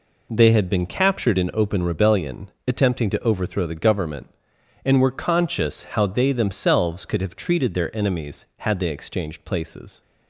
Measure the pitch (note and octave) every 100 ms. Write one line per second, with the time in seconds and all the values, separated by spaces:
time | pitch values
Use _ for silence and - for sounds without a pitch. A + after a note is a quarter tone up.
0 | _ _ _ A2 A2+ A2+ F#2 F#2 F2+ -
1 | F#3+ F#3+ - F#2 F2+ G#2+ G#2 F#2+ F2 E2
2 | G#2+ G#2 D2 A#1+ F#2+ _ - B2 C3 B2+
3 | G#2+ G#2+ - F#2+ F2+ G2+ E2 E2 A2 G2+
4 | E2 C#2+ - _ _ _ _ _ C3 C3+
5 | C3 B2+ - E3+ E3+ - D2+ - - -
6 | G2+ A2 C3+ B2 G2+ - F3+ C#3 F2 E2+
7 | - F#2+ F2+ - - F3 B2 F2+ E2+ A2
8 | G2+ F2 D2 - - _ A2+ G2 F2 D2
9 | - F#2+ D#2 D#2 - F2+ D#2+ - - -
10 | _ _